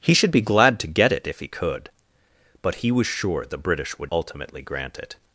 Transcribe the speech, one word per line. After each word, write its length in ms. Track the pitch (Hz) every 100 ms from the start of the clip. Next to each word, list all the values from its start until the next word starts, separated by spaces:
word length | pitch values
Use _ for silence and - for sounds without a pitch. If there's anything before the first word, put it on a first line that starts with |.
He 140 | -
should 160 | 170 208
be 100 | 147
glad 380 | 107 104 127 110
to 80 | 82
get 260 | 78 113
it 160 | 78 -
if 120 | -
he 80 | -
could, 420 | - 85 67 - _ _ _ _ _ _ _
but 140 | - -
he 140 | 120
was 160 | 123 113
sure 400 | - 98 78 -
the 120 | 76
British 400 | 90 82 - -
would 140 | 73
ultimately 500 | 85 - 71 67 67
grant 360 | 67 67 65 -
it. 180 | - - _